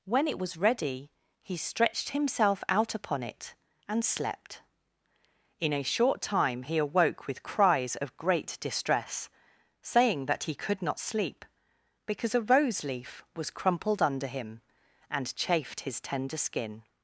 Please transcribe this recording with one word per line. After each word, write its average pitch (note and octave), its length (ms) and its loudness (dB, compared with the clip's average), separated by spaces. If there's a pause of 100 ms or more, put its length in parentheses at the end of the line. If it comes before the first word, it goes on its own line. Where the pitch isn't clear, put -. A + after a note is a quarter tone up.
When B3+ 220 2
it C#4+ 120 -2
was F3 180 -4
ready, D3 540 0 (300)
he - 140 -6
stretched - 540 0
himself A#3+ 580 2
out G#3+ 280 0
upon D3+ 260 -2
it - 320 -10 (340)
and A3 160 0
slept. - 600 -4 (960)
In D3+ 140 0
a C#3+ 100 -2
short - 400 2
time C3 400 0
he D#3 160 0
awoke D3+ 480 2
with - 160 -6
cries D3+ 540 4
of - 200 -6
great E3+ 420 0
distress, - 680 -2 (540)
saying G#3+ 420 4
that C#3 200 -2
he D3+ 100 -2
could - 260 -4
not D#3+ 180 -2
sleep - 460 -4 (640)
because G#3+ 280 -2
a A#3+ 80 4
rose B3 400 4
leaf B2+ 440 -6 (100)
was E3 140 -4
crumpled G3 520 0
under C#3 260 2
him, A2+ 340 -8 (500)
and C#3 240 -4
chafed - 460 -2
his B2+ 180 -6
tender C#3 380 -4
skin. A2+ 440 -6 (220)